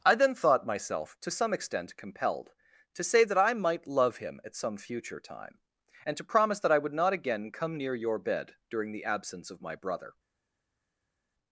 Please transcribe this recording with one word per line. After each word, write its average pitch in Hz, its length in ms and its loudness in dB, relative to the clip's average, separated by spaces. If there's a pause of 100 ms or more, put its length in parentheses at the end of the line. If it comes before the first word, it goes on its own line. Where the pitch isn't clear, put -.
I 196 120 6
then 262 180 4
thought 143 320 4
myself 98 560 -4
to - 80 -6
some 226 240 0
extent 90 420 -6
compelled 98 580 -4 (420)
to 175 80 -6
say 233 200 6
that 202 140 2
I 202 160 4
might 170 340 0
love 127 300 4
him 73 260 -10
at - 120 -14
some 107 220 -4
future 113 420 -10
time, 50 400 -16 (460)
and 151 100 -4
to - 80 -10
promise 214 380 2
that 170 100 2
I 151 80 6
would 147 140 -4
not 170 180 0
again 117 400 -4
come 160 260 -6
near 135 200 -4
your 110 240 -2
bed 90 340 -4 (160)
during 107 220 -4
the 104 120 -8
absence 98 460 -6
of 90 120 -16
my 82 120 -8
brother. 85 400 -8 (1400)